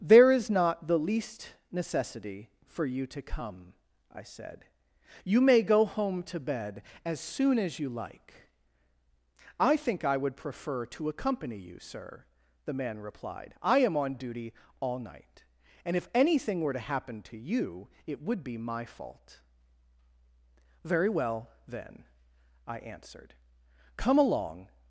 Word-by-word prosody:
"There 240 +4 +12
is 250 -4 +2
not 170 -5 +2
the 170 0 +4
least 215 +7 -3 0.2
necessity 105 - -5 0.2
for 160 -4 -3
you 130 +1 -3
to 140 +2 -10
come," 90 -8 -11 0.4
I - - -14
said. - - -15 0.6
"You 220 +6 +4
may 260 -3 +9
go 215 0 +6
home 195 -4 -2
to 175 -1 -7
bed 105 -7 -5 0.2
as 165 -3 -3
soon 270 - +2
as 180 -9 -2
you 145 - -3
like." 120 -3 -11 1.1
"I 295 +5 +6
think 240 - -3
I 140 -1 +2
would 135 -1 -2
prefer 135 -4 -6
to 155 +6 -5
accompany 155 - -3
you, 90 -2 -15
sir," - - -14 0.4
the - - -4
man 125 -5 -4
replied. 105 0 -11
"I 265 +4 +5
am 245 - +4
on 140 -2 0
duty 120 -2 -9 0.3
all 125 -2 -2
night, 120 -4 -15 0.4
and 175 0 -1
if 180 - -1
anything 255 - +4
were 145 -3 0
to 130 +2 -7
happen 130 -5 -4
to 85 +7 -15
you, 110 - -4 0.2
it 150 -1 -7
would 220 -2 -3
be 125 -4 -7
my 115 +1 -6
fault." 65 - -17 1.4
"Very 175 +4 +2
well, 115 - -2 0.2
then," - - -12 0.6
I - - -7
answered, - - -16 0.6
"come 265 +5 +4
along 95 - +2
150 Hz, 145 wpm, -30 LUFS, -, 1.4 s, There